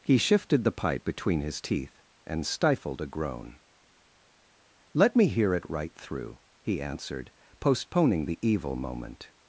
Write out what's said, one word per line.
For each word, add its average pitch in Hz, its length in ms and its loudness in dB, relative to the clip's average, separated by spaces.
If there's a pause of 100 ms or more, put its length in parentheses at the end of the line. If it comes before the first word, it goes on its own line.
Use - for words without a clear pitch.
He 135 140 4
shifted 147 460 2
the 98 80 4
pipe - 340 -2
between 85 380 0
his 76 200 -6
teeth, - 420 -4 (240)
and 80 200 -4
stifled 82 560 -2
a 76 60 -4
groan. 65 520 -8 (1300)
"Let 202 220 4
me 226 120 8
hear 101 280 2
it 87 140 -4
right 78 260 -6
through," 60 440 -10 (220)
he 92 200 -2
answered, 71 500 -8 (280)
postponing 131 680 2
the 80 160 -4
evil 90 340 0
moment. 60 560 -8 (180)